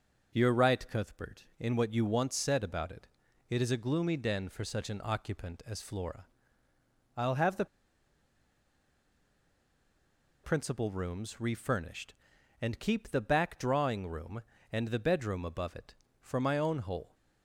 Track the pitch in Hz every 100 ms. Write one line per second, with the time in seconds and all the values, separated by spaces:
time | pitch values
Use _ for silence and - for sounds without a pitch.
0 | _ _ _ 113 123 120 127 127 - 113
1 | - - - - - _ 117 120 113 113
2 | 107 113 135 - - 139 82 85 80 -
3 | - _ _ _ _ 120 123 123 117 156
4 | 170 160 113 101 92 - 107 110 - 104
5 | 113 107 - 98 90 - - 107 - 101
6 | 87 - - _ _ _ _ _ _ _
7 | _ - 123 131 175 190 190 _ _ _
8 | _ _ _ _ _ _ _ _ _ _
9 | _ _ _ _ _ _ _ _ _ _
10 | _ _ _ _ - 156 - 123 110 95
11 | 87 90 110 - 117 113 - 110 78 -
12 | - - _ _ _ _ 113 117 - 226
13 | - 135 107 147 170 - 127 139 139 107
14 | 90 80 85 110 - _ _ 110 113 117
15 | 147 175 110 92 87 80 87 - - -
16 | _ _ - 131 131 147 156 156 95 87
17 | - _ _ _